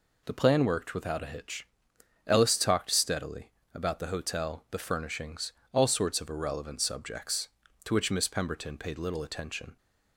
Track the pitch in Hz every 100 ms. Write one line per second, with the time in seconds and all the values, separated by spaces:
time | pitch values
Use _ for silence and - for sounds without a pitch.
0 | _ _ - - 131 147 120 82 - 92
1 | 85 80 73 71 - - - _ _ _
2 | _ _ - 110 117 - - 90 - -
3 | - 80 73 71 - _ _ - 87 80
4 | 82 92 - 85 80 82 _ 92 - 85
5 | 78 - 78 82 - _ _ 127 131 -
6 | 90 - 87 76 76 73 73 71 - -
7 | - 57 - - - _ _ _ - 110
8 | - 92 - - 87 78 78 73 87 76
9 | 87 85 73 - 78 - - - _ _
10 | _